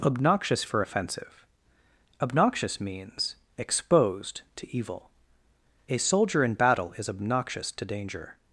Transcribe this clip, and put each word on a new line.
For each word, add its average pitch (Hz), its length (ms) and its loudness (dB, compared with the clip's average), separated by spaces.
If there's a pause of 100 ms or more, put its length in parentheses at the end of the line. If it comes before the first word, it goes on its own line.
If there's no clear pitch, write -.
Obnoxious 139 600 2
for - 180 0
Offensive. - 640 -6 (760)
Obnoxious 143 580 0
means 98 560 -8 (220)
exposed 113 840 2 (120)
to - 220 -10
evil. 98 340 -6 (800)
A 127 80 0
soldier 190 480 2
in 117 100 2
battle 110 420 4
is 104 120 -6
obnoxious 107 640 -4
to - 120 -6
danger. 101 540 -10 (140)